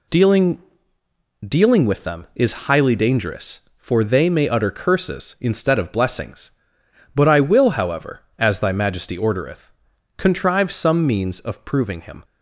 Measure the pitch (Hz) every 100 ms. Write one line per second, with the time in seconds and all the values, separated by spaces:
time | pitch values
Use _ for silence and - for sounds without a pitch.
0 | _ 170 190 196 180 - _ _ _ _
1 | _ _ _ _ 101 151 220 233 117 95
2 | - 85 82 - 120 - - 139 135 107
3 | 113 127 92 - - - _ _ - 117
4 | 107 127 170 165 143 113 104 - - 180
5 | - - - - 123 110 - 131 90 110
6 | 127 - 69 - - _ _ _ _ _
7 | _ 139 147 147 139 226 262 120 90 82
8 | - - _ - 113 98 101 95 101 92
9 | - 87 110 92 67 - _ _ _ _
10 | _ - 190 180 185 185 190 - 165 165
11 | 156 104 92 92 - - - 139 104 85
12 | - 82 - _